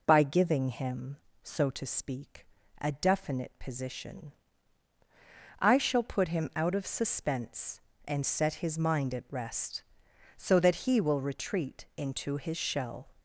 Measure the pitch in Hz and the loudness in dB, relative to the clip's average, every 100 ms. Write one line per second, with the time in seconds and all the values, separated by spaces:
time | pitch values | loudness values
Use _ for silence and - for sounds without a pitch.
0 | - 156 139 175 175 143 131 117 131 127 | 8 6 8 4 4 2 0 -2 -4 -4
1 | 127 143 _ _ - - 139 - 135 - | -8 -12 _ _ -10 0 0 0 -8 -8
2 | - 131 143 - - _ _ - 151 139 | -8 -10 -10 -20 -20 _ _ -6 -6 0
3 | 180 196 - 131 - _ - 123 131 - | 2 2 0 -4 -6 _ -8 -6 -8 -8
4 | - - 147 _ _ _ _ _ _ _ | -12 -12 -16 _ _ _ _ _ _ _
5 | _ _ - - - - 202 269 - 247 | _ _ -20 -20 -20 0 4 4 4 0
6 | 233 - 175 165 160 160 165 196 190 - | 0 0 2 0 -2 -2 0 -2 -4 -4
7 | 226 - - 131 113 - - - _ _ | -4 -2 -2 -4 -6 -10 -14 -14 _ _
8 | - 143 135 - 151 - 170 156 160 156 | -6 -4 -2 0 -2 0 -4 0 0 2
9 | 135 127 - 135 113 - - - _ - | 0 -4 -6 -8 -6 -8 -8 -10 _ -20
10 | _ _ - - - 185 180 175 - 254 | _ _ -20 -18 4 6 6 4 2 4
11 | 151 147 139 135 - 190 139 - - - | 4 2 0 -6 -4 -2 -2 -8 -18 -6
12 | 139 - - 143 - 165 - 143 123 117 | -4 -4 -4 -4 -4 -6 -4 -4 -4 -8
13 | - - | -14 -20